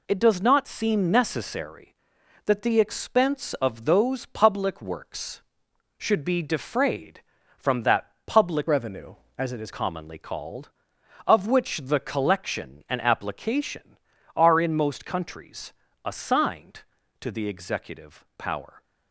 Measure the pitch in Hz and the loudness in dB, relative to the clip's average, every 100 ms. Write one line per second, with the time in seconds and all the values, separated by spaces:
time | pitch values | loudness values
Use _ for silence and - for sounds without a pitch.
0 | - 196 233 180 208 277 - - 226 214 | -4 2 4 4 4 2 2 -4 0 2
1 | 180 220 247 123 - 87 78 78 - _ | 4 2 2 -4 -6 -6 -8 -12 -20 _
2 | _ _ _ _ - 208 240 226 208 - | _ _ _ _ 0 0 4 2 2 -2
3 | - 247 262 277 - - 131 113 117 185 | 0 2 2 0 -8 -2 -2 0 2 4
4 | 247 262 - - 214 196 190 - 98 82 | 2 -2 -10 4 4 4 -4 -4 -8 -8
5 | - - - - _ _ _ _ _ _ | -8 -14 -12 -14 _ _ _ _ _ _
6 | - 190 143 175 147 160 - 240 269 107 | -2 -2 0 -4 -2 -4 -2 0 0 -2
7 | 80 - _ _ _ _ - 123 113 104 | -10 -20 _ _ _ _ 0 2 2 2
8 | - _ - 220 175 151 147 147 113 95 | 0 _ 4 4 4 -2 0 0 0 -10
9 | 76 104 _ - 131 120 107 - 104 82 | -12 -18 _ -6 -6 -6 -10 -4 -4 -4
10 | 78 80 - 85 76 110 147 _ _ _ | -12 -14 -8 -8 -8 -12 -14 _ _ _
11 | _ - - 214 196 262 254 - 131 143 | _ -8 2 2 4 0 0 -10 -2 -2
12 | - 143 139 190 - - - - - 123 | 0 -2 2 0 -2 -8 -10 -16 -8 0
13 | 120 113 101 - - 269 - - _ 92 | 2 2 0 -6 -4 -4 -4 -12 _ _
14 | _ _ _ - 165 160 165 156 147 135 | _ _ _ 4 4 6 2 0 -2 -4
15 | - 180 175 - 80 - - _ _ _ | -6 -6 -6 -12 -18 -16 -18 _ _ _
16 | 104 - - 269 127 82 165 - _ _ | -10 -8 0 2 2 -4 -16 -20 _ _
17 | _ _ 127 107 104 95 90 107 - 80 | _ _ -8 -4 -6 -6 -6 -6 -6 -16
18 | 78 - _ - - 76 69 - _ _ | -16 -20 _ -10 -6 -6 -8 -20 _ _
19 | _ | _